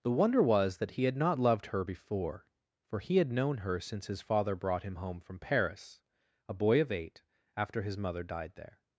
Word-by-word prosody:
The 120 - +1
wonder 215 - +5
was 100 -4 +4
that - - -4
he 130 - -3
had 130 0 +3
not 160 +2 +2
loved 115 -4 +4
her 95 -1 -2
before; 95 +1 -6 0.4
for 110 - -4
he 180 - +1
had 170 -10 +4
known 135 +1 +1
her 90 -3 -3
since 100 +3 -8
his 100 -1 -6
father 105 -2 +1
brought 90 0 -2
him 100 -2 -8
home 90 0 -8
from 95 +1 -15
Paris, - - -1 0.4
a - - -6
boy 105 +7 +5
of 155 -3 +1
eight, 80 -1 -6 0.4
after 105 +2 -2
his 100 -1 -5
mother 90 -3 -4
died 85 -2 -8
there. - - -17
100 Hz, 215 wpm, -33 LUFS, 95-120 Hz, 0.4 s, wonder